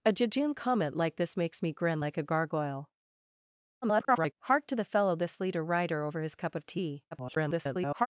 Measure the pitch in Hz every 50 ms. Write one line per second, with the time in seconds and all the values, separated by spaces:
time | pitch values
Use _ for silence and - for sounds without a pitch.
0 | _ 220 202 - 240 220 - 262 285 302 285 - - 247 254 220 165 143 - 156
1 | 165 165 - - 175 165 - 185 170 165 - - - 165 147 - 170 170 165 156
2 | 147 147 - 170 147 - 160 160 165 156 - 156 147 143 139 139 147 _ _ _
3 | _ _ _ _ _ _ _ _ _ _ _ _ _ _ _ _ - 220 208 311
4 | - - 247 - - 147 - _ - - 262 294 - - 269 233 196 - - 208
5 | 202 190 170 165 175 165 - - 190 185 175 170 156 165 175 175 175 160 165 151
6 | 147 151 151 165 156 156 - - - 160 - 160 - - - 233 185 156 143 143
7 | _ _ 131 - 127 127 - 156 156 147 160 165 - 143 127 180 180 - 147 -
8 | 240 - _